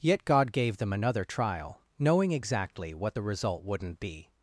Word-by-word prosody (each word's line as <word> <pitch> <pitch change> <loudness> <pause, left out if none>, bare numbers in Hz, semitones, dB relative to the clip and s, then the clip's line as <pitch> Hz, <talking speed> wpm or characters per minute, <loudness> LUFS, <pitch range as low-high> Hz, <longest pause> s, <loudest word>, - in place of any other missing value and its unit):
Yet 180 +5 +4
God 140 -5 +5
gave 120 -5 +1
them 105 -2 -2
another 105 +1 0
trial, 95 -8 -4 0.2
knowing 170 +6 +5
exactly 105 - -3
what 105 +8 -4
the 115 - -3
result 105 -3 -3
wouldn't 95 -4 -6
be. 85 -5 -10
105 Hz, 175 wpm, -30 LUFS, 95-130 Hz, 0.2 s, God